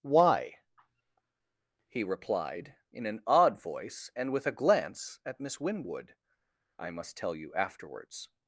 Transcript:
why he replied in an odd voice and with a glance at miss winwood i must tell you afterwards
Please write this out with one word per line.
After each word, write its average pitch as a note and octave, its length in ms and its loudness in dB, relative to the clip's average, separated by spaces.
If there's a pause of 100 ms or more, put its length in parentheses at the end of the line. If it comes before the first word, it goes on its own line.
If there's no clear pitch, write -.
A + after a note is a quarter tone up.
why C#3+ 580 4 (1300)
he A#2 160 -4
replied F2 760 -4 (160)
in A#2+ 120 -8
an G#2+ 220 -6
odd D3 340 6
voice - 540 -10
and B2+ 160 -4
with C3+ 160 0
a C#3+ 40 0
glance C3 760 0
at C3+ 160 -12
miss C#3 180 -8
winwood D3 560 -6 (640)
i F2 120 -8
must E2+ 260 -12
tell F2 180 -4
you D#2 200 -12
afterwards - 720 -6 (180)